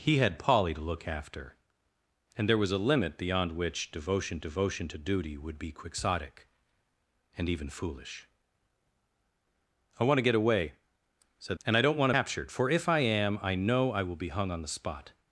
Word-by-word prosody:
He 155 -1 +4
had 105 - +3
Polly 80 - +4
to 80 - -10
look 80 +1 -6
after, 75 -2 -9 0.8
and 105 - -1
there 115 - +7
was 100 -3 +1
a 100 +6 +1
limit 110 - +2
beyond 90 -1 0
which 85 0 -3
devotion 85 +1 -3
devotion 85 +1 -3
to - - -10
duty 80 -2 -3
would 75 +1 -11
be 80 - -8
quixotic - - -4 0.9
and 85 - -3
even 80 -5 -3
foolish. - - -9 1.7
"I 115 - +3
want 145 +2 +5
to 125 -1 +4
get 125 - +6
away," 110 -9 +3 0.6
said - - -7
"and 115 - +4
I - - +8
don't 150 +3 +4
want 135 -3 +4
captured; - - 0
for 125 +1 0
if 170 +3 +2
I 165 -2 +5
am 105 -5 +2
I 95 -1 -1
know 125 +7 +2
I 100 - 0
will 90 -2 -5
be 85 +1 -7
hung 100 -2 -2
on 85 -2 -5
the 75 - -5
spot. - - -9
95 Hz, 185 wpm, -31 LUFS, 85-115 Hz, 1.7 s, I